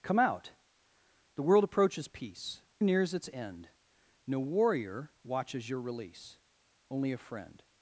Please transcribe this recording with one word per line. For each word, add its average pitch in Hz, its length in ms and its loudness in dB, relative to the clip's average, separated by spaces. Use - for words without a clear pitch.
Come 190 160 2
out! 185 360 2
The 139 80 -4
world 196 200 8
approaches 196 440 2
peace, - 560 -12
Nears 185 320 4
its 170 200 -6
end; 95 340 -8
No 135 140 -2
warrior 143 720 0
watches 123 440 -4
your 127 140 -4
release 117 580 -10
Only 135 220 -2
a 123 60 -4
friend. 90 460 -14